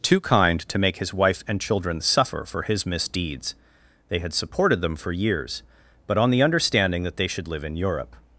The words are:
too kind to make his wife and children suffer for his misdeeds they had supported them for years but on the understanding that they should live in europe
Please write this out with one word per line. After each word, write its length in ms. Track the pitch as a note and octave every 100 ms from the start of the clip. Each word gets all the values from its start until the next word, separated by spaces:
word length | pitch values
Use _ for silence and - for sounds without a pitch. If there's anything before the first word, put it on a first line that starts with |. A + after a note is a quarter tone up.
too 180 | - F#3+
kind 400 | - A2+ F2+ E2
to 200 | - G2+
make 180 | F#2+ -
his 160 | G2
wife 300 | F#2+ F#2+ F#2+ -
and 140 | G2+
children 400 | - G2+ F2 E2
suffer 420 | - - C3 D#2
for 180 | D#2 F#2
his 220 | E2 G#2
misdeeds 680 | - F2 - F#2 E2 C2+ - - _ _ _ _ _
they 100 | F2+
had 160 | E2+
supported 460 | - F2 - F#3+ G#2+
them 160 | E2+ E2
for 160 | F#2
years 500 | F2 A2 F2 B1+ - - _ _ _ -
but 120 | G#2
on 120 | B2
the 120 | B2
understanding 640 | D3 E3 - A2 F#2+ F2
that 120 | F2+ -
they 120 | F#2
should 200 | - E2
live 160 | D#2+
in 120 | D2+ E2
europe 400 | F#2+ D2+ B1 - _